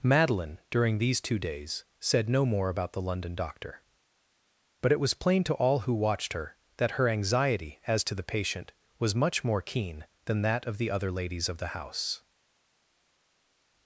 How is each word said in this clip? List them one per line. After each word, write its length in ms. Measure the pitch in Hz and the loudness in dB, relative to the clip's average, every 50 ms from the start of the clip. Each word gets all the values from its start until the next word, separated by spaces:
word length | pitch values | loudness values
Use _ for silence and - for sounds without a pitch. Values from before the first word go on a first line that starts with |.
| - | 6
Madeline 540 | 127 135 151 165 147 117 92 82 76 78 - _ _ | 6 6 6 6 4 2 0 0 -6 -8 -14 _ _
during 260 | - 120 120 113 110 | 0 2 2 2 2
these 240 | 104 117 127 123 - | 2 2 0 0 0
two 160 | - - 120 | 0 -2 -2
days 480 | 101 - 82 76 73 76 76 - - - _ _ _ | 0 0 -4 -4 -6 -8 -8 -10 -10 -10 _ _ _
said 280 | - - - 120 110 | -2 2 2 2 2
no 160 | 110 123 135 139 | 2 2 2 2
more 260 | 127 107 101 95 92 | 2 2 2 0 0
about 240 | 90 95 90 - - | 0 -2 -4 -2 -4
the 80 | 98 | -4
London 340 | 92 92 90 92 87 87 87 | -2 -2 -2 -2 -4 -4 -4
doctor; 480 | 85 85 76 - - - - - - _ _ _ _ _ _ _ _ _ _ _ _ _ _ _ _ _ _ _ _ | -4 -6 -6 -6 -10 -12 -12 -12 -14 _ _ _ _ _ _ _ _ _ _ _ _ _ _ _ _ _ _ _ _
but 100 | - 127 | 2 2
it 80 | 147 147 | 4 4
was 140 | 143 127 - | 2 -2 -2
plain 300 | _ - 180 185 190 180 | _ 2 2 2 2 2
to 100 | - 151 | 0 0
all 280 | - 123 127 139 135 | 2 2 2 2 2
who 120 | 98 127 120 | 2 0 0
watched 400 | 107 107 107 104 - - - - | 2 2 2 0 0 -4 -6 -4
her 240 | 85 78 - - _ _ _ _ | -6 -6 -8 -12 _ _ _ _
that 200 | - 123 117 - | 0 0 0 2
her 100 | - 131 | 2 2
anxiety 720 | 120 110 107 101 92 117 123 139 139 120 92 82 76 - _ - | 2 2 2 2 2 2 2 4 2 0 0 -4 -10 -14 _ 0
as 180 | - 113 110 - | 0 2 2 2
to 100 | - 110 | -2 -4
the 80 | 95 - | -4 -4
patient 480 | - - 107 98 - - 92 85 - _ _ _ _ _ | -2 -2 -2 -2 -2 -4 -6 -10 -12 _ _ _ _ _
was 160 | _ 120 110 98 | _ 0 0 2
much 300 | 117 139 175 - - - | 2 0 2 0 0 0
more 180 | 123 110 98 | 2 0 0
keen 460 | - - - 131 104 87 80 78 - _ _ _ _ | 0 -2 -4 -4 -4 -4 -8 -12 -14 _ _ _ _
than 160 | - 113 107 | -2 0 2
that 260 | 104 110 113 123 - | 2 2 0 0 -2
of 120 | 120 107 | -6 -4
the 120 | 101 120 104 | -2 -2 0
other 220 | 98 98 98 95 | 0 0 0 -2
ladies 380 | 90 92 90 87 87 87 82 - | -2 -2 -4 -4 -4 -4 -4 -4
of 80 | 90 | -4
the 180 | 85 85 80 - | -4 -6 -6 -6
house. 480 | 85 71 65 - - - - - - _ _ _ _ _ _ _ _ _ _ _ _ _ _ _ _ _ _ _ _ _ _ _ _ _ _ _ _ _ _ _ _ _ | -8 -10 -8 -8 -6 -6 -6 -6 -8 _ _ _ _ _ _ _ _ _ _ _ _ _ _ _ _ _ _ _ _ _ _ _ _ _ _ _ _ _ _ _ _ _